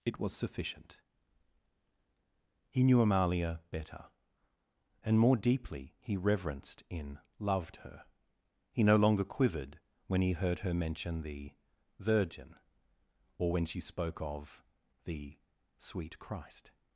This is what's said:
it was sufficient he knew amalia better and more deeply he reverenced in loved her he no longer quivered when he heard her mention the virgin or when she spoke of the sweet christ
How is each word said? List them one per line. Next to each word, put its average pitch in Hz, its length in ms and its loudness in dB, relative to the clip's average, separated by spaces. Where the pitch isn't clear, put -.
it - 160 -4
was 101 140 -4
sufficient - 680 -8
he 127 140 2
knew 127 180 8
amalia 90 680 2
better - 380 -10
and 110 160 4
more 120 160 6
deeply 104 640 -2
he 101 180 -4
reverenced 92 720 -2
in 73 300 -8
loved 98 400 -4
her - 280 -18
he 117 120 0
no 104 120 8
longer 107 280 6
quivered 82 560 -2
when 92 140 2
he 92 120 2
heard 90 260 -2
her 92 140 -2
mention 82 480 -4
the 73 320 -10
virgin 95 600 -2
or 87 140 0
when 85 140 0
she - 140 -6
spoke 82 420 -6
of 73 420 -10
the 73 340 -10
sweet - 420 -10
christ - 520 -12